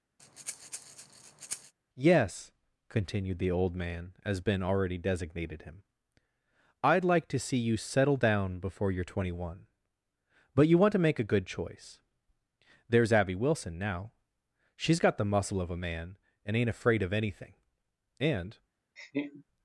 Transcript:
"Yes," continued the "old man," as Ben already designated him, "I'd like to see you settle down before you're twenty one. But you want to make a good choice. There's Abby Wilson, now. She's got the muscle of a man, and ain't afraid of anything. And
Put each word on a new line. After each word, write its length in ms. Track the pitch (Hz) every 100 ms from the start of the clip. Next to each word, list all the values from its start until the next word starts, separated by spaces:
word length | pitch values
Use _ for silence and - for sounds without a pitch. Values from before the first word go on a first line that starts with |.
| _ _ - - - - - - - - - - - _ - - - _ _
"Yes," 580 | - 139 170 101 - - _ _ _ _
continued 500 | 117 95 104 92 87
the 140 | 92
"old 240 | 87 92 90
man," 380 | 87 87 90 _
as 160 | 107 98
Ben 240 | 98 98
already 360 | 90 98 95 90
designated 640 | 95 90 87 85 80 80
him, 200 | - 90 _ _ _ _ _ _ _ _ _ _
"I'd 200 | 135 175
like 240 | 180 175 -
to 100 | 131
see 180 | - 127
you 200 | 117 110
settle 400 | - 135 135 135
down 420 | 113 104 95 90
before 320 | 95 - 98
you're 120 | 92
twenty 280 | 87 - 92
one. 340 | 87 87 92 110 _ _ _ _ _ _ _ _
But 140 | - 156
you 100 | 170
want 140 | 208
to 140 | 202 160
make 120 | 147
a 140 | 110
good 160 | 104 92
choice. 540 | - 85 - - - _ _ _ _ _ _ _ _ _
There's 240 | 117 113
Abby 220 | 110 95
Wilson, 460 | 92 131 156 - 82
now. 320 | 104 87 107 _ _ _ _ _ _ _
She's 240 | - 165
got 180 | 202 -
the 80 | 101
muscle 340 | 101 98 98
of 120 | 87
a 60 | 87
man, 400 | 90 82 85 98 _ _ -
and 100 | 113
ain't 140 | 117
afraid 320 | - 120 113
of 100 | 92
anything. 440 | 104 107 - - _ _ _ _ _ _ _
And 400 | 151 110 92 - _ _ _ - - 139 - 143 _ _